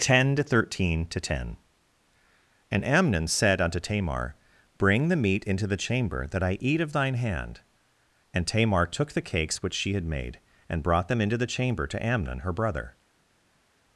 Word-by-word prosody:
Ten 130 +1 +6
to 145 - +2
thirteen 95 -9 +1
to 85 - -4
ten - - -5 1.1
And - - +1
Amnon 80 0 +3
said 95 +2 +4
unto 85 +1 0
Tamar, 85 - -3 0.5
Bring 105 +11 +4
the 185 - +4
meat 105 - +1
into 100 0 -2
the 100 0 -1
chamber, 105 - -2
that 90 +7 -4
I 95 +1 0
eat 150 +6 +1
of 160 -3 -2
thine 135 -3 +1
hand. 85 - -4 0.7
And 90 -2 -1
Tamar 100 -3 +3
took 145 +12 -3
the 170 - -1
cakes 80 - -2
which - - -3
she 100 - -1
had 100 -4 -2
made, 65 -7 -6 0.3
and 80 -1 -3
brought 85 - +1
them 125 -2 +1
into 105 +3 +1
the 125 +1 0
chamber 125 0 -1
to - - -6
Amnon 100 - -2
her 90 +5 -4
brother. 110 +4 -3
100 Hz, 175 wpm, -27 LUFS, 85-120 Hz, 1.1 s, Ten